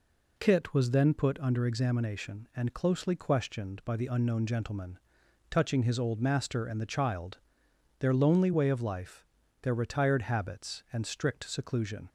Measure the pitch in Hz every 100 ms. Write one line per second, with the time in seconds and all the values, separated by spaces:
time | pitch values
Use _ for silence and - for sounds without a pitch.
0 | _ _ _ _ - 180 - 143 123 135
1 | 143 151 135 139 135 123 120 113 127 120
2 | 117 101 - 101 117 - 120 - 175 180
3 | - 180 - 135 - - 95 98 - 113
4 | 120 123 120 113 110 117 107 101 90 92
5 | _ _ _ _ _ 165 151 139 120 120
6 | 117 110 127 139 - 123 117 110 110 -
7 | 135 90 90 - _ _ _ _ _ _
8 | 131 127 143 180 185 165 139 131 117 92
9 | 92 - _ _ _ _ 127 117 117 -
10 | 139 135 110 117 95 90 - - _ 117
11 | 110 - 147 - - - - 120 104 101
12 | 90